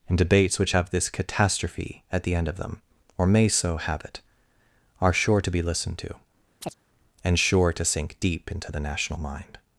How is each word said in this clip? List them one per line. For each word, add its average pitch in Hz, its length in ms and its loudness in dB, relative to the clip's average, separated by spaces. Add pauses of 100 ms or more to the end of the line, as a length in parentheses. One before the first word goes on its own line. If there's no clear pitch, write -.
And 92 100 2
debates 92 420 4
which 95 140 0
have 90 200 0
this - 180 -2
catastrophe - 1000 -2
at 90 120 -2
the 90 120 0
end 82 140 0
of 87 80 -6
them - 240 -8 (360)
or 90 100 2
may 107 220 6
so 85 280 0
have 78 280 -4
it - 160 -14 (800)
are 92 120 4
sure 104 280 2
to 92 100 -4
be 87 120 0
listened 85 360 -4
to, - 160 -10 (1080)
and 87 140 4
sure 90 340 4
to 82 120 -4
sink 78 360 -4
deep 85 300 -2
into - 220 -8
the 78 80 -4
national 73 400 -6
mind. 73 420 -10 (200)